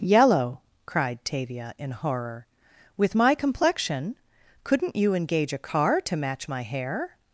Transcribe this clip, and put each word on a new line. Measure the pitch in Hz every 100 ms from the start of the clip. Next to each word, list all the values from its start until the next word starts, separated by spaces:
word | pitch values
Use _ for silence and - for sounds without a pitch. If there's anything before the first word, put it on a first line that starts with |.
"Yellow!" | 180 214 262 165 123 127 _ _ -
cried | 170 131 123
Tavia | - 139 123 123 117 -
in | 139
horror. | 117 160 127 120 117 - _ _ _ _ -
"With | 196
my | 220 240
complexion! | 294 285 - 339 349 - 139 165 - _ _ _ _
Couldn't | - 269 359 -
you | 202
engage | 185 165 160 151
a | 139
car | - 160 156 330
to | - 165
match | 139 135 -
my | 131
hair?" | 107 139 127 190 359 _ _